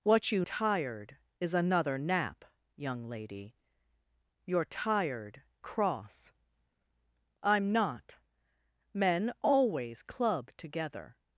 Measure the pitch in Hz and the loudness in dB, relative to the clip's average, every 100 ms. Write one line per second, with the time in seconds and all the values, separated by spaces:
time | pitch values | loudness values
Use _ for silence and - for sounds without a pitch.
0 | 208 220 - 202 175 - 220 196 135 110 | 6 6 6 0 0 0 0 0 -2 -6
1 | 104 - _ _ 175 175 175 180 156 135 | -12 -18 _ _ 0 2 4 2 2 -2
2 | 151 185 123 - - _ _ - 143 120 | 0 0 -2 -8 -20 _ _ -8 -6 -6
3 | 117 117 107 101 101 _ _ _ _ _ | -6 -8 -8 -10 -12 _ _ _ _ _
4 | _ _ _ _ - 180 156 - 220 208 | _ _ _ _ -2 -2 -2 -4 0 2
5 | 170 120 104 - _ _ - - 202 123 | 0 -4 -8 -14 _ _ -8 0 0 0
6 | 110 - - _ _ _ _ _ _ _ | -8 -18 -20 _ _ _ _ _ _ _
7 | _ _ _ _ 202 208 202 226 185 123 | _ _ _ _ 2 2 2 2 0 -4
8 | - - _ _ _ _ _ _ _ 196 | -14 -20 _ _ _ _ _ _ _ 0
9 | 190 175 220 - - 277 247 156 120 117 | 2 2 -2 0 4 4 4 0 -4 -10
10 | - - 233 160 123 - 151 160 156 104 | -14 -2 0 0 -4 -14 -8 -6 -6 -8
11 | 76 - _ | -14 -20 _